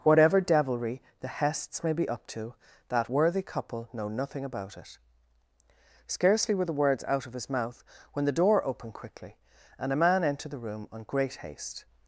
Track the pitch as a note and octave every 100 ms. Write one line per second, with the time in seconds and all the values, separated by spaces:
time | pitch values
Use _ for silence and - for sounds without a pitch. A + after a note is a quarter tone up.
0 | D#3 D#3 D#3+ F#3+ F#3 D#3 C3+ A#2+ A#2 B2+
1 | _ _ - - D3 D#3 - - E3 D#3+
2 | E3+ A#2+ - A2+ A2 - _ _ _ B2
3 | A#2 C3+ D#3+ F#3 F#3+ C#3+ - A#2 A#2 A#2
4 | G#2 A2 C3+ C#3+ C3+ A#2+ G2 - - -
5 | _ _ _ _ _ _ _ _ _ _
6 | - - F#3 A3 - G3 E3+ D3 C#3+ C3+
7 | - C#3 B2+ A#2+ - C3+ A#2 - _ -
8 | - - C#3+ C#3 F#3 G#3+ - B2 A#2 -
9 | A2+ - G2 - _ _ - - C3+ C#3
10 | E3+ F#3 E3 C#3+ D3 C3+ A#2 G#2+ G#2 A2
11 | A2 C#3 C3+ - D#2+ D2 - - - _